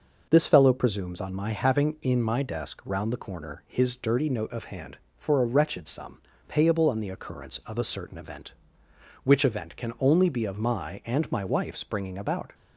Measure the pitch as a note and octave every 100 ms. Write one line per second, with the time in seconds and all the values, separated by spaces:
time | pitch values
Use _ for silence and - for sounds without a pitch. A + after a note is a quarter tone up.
0 | _ _ _ E3 - D3 C3+ B2+ A#2+ G2
1 | F2+ F2+ F#2+ F#2 G2+ G#2+ C3+ C3 D3+ -
2 | C3 B2 A2+ A#2+ C#3 D#2+ D2 - - F#2+
3 | G#2+ A#2+ - F2+ - - _ - B2+ B2
4 | A2+ A#2+ D3+ B2 A2 A#2+ - F#2 D#2 -
5 | _ _ - C#3+ A#2+ C3 D3+ - D#3+ -
6 | C2 - _ _ - D3+ D#3+ D#3+ D#3+ A2
7 | G2+ F#2+ - D2+ C2+ - - G2 A#2+ G2
8 | F2+ E2 D#2+ C#2+ - - _ _ _ _
9 | - - C3 C#3 B2+ G#2 E2 - A#2 -
10 | C3+ E3+ F#3 B2+ G#2 G2 A#2 G#2+ D#2 F#2+
11 | - C3 D#3+ A2+ F#2+ D3 E2+ - - G#2
12 | F#2+ F#2 G2+ F3+ - - _